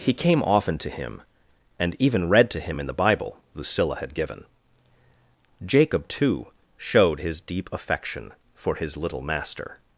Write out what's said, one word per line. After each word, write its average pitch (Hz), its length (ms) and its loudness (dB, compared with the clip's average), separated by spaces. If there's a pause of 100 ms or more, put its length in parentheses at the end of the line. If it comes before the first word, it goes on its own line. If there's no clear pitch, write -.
He 127 100 2
came 165 280 2
often 95 380 2
to - 100 -6
him, 57 320 -10 (560)
and 87 220 0
even 113 280 2
read 110 240 6
to - 80 -4
him 78 200 -6
in 69 80 -6
the 67 40 -6
Bible 92 460 0 (160)
Lucilla 76 460 0
had 65 160 -10
given. 76 300 -6 (1160)
Jacob 131 460 2
too 101 380 0 (320)
showed 87 420 4
his 80 220 -4
deep 90 280 -6
affection - 600 -6 (220)
for - 220 -2
his 80 200 -6
little 73 260 -4
master. - 580 -6 (160)